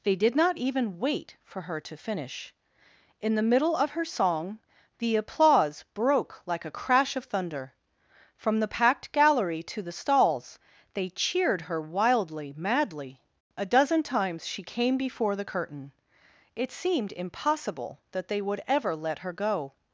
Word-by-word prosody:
They 200 -2 +3
did 220 +7 +2
not 340 +3 +4
even 250 -7 -1
wait 275 +10 -3
for 190 - -10
her 160 -2 -5
to 155 - -12
finish. 215 +7 -7 0.7
In 220 +1 0
the 215 +1 +2
middle 300 +7 +4
of 285 0 +1
her 335 +2 -2
song 185 - -1 0.4
the 230 -2 0
applause 215 - +4
broke 265 +6 +1
like 170 -1 -3
a 155 - -9
crash 265 +2 +3
of 260 -1 -4
thunder. 170 - -5 0.6
From 220 0 0
the 215 - +1
packed 240 +5 +2
gallery 255 - +4
to 210 +5 -7
the 175 - -8
stalls 275 +11 +2 0.4
they 190 -2 -2
cheered 200 - +1
her 160 0 -4
wildly, 160 - 0
madly. 155 - -2 0.3
A 200 - -3
dozen 280 - +5
times 195 - -2
she 200 - -5
came 240 +7 0
before 245 -6 -1
the 200 0 -5
curtain. 145 -8 -7 0.6
It 250 +2 -3
seemed 330 - -1
impossible 295 - -3
that 185 -1 -5
they 205 -1 -1
would 200 0 -3
ever 275 - +1
let 155 -1 -4
her 180 -1 -7
go. 190 -8 -2
210 Hz, 160 wpm, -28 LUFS, 175-260 Hz, 0.7 s, dozen